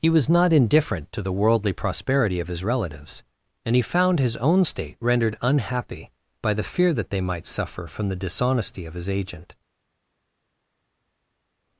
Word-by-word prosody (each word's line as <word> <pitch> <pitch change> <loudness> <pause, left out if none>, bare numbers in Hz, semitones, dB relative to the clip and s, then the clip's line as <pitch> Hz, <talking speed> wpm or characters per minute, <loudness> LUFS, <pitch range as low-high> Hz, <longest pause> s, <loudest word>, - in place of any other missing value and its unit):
He 165 - +4
was 160 -4 +3
not 175 +1 +5
indifferent 140 - +3
to 105 - -5
the 95 -1 -4
worldly 105 +1 +2
prosperity 110 -4 0
of 85 - -4
his 90 -1 -6
relatives, 95 - -4 0.4
and 115 - 0
he 125 - +4
found 180 +7 +2
his 125 -5 +1
own 170 +10 +4
state 95 - 0
rendered 115 -2 +1
unhappy 125 -1 -2 0.3
by 105 -1 0
the 105 - -2
fear 180 -1 +1
that 110 - -4
they 100 -1 -1
might 90 -2 -4
suffer 85 -2 -3
from 105 -2 -4
the 95 - -3
dishonesty 100 +1 -1
of 80 +1 -11
his 90 +2 -5
agent. 95 -4 -5
110 Hz, 165 wpm, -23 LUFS, 95-135 Hz, 0.4 s, not